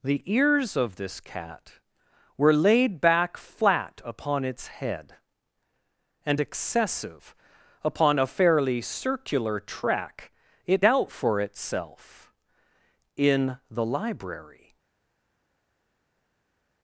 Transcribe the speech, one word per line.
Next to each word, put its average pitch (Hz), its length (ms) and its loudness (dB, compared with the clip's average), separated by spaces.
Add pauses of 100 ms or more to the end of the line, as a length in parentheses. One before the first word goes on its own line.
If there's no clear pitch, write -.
The 139 220 -2
ears 277 500 2
of 120 200 0
this 95 240 -6
cat - 540 -10 (640)
were 151 160 6
laid 202 460 4
back 170 380 2
flat 170 680 0
upon 139 400 -4
its 127 240 -6
head 85 480 -8 (1080)
and 143 160 0
excessive - 960 -4 (480)
upon 147 340 2
a 131 100 2
fairly 139 540 2
circular 117 760 -4
track - 720 -6 (340)
it 190 200 2
out 247 260 4
for 110 280 0
itself - 960 -8 (840)
in 135 400 2 (140)
the 113 140 -2
library. 101 880 -8 (2000)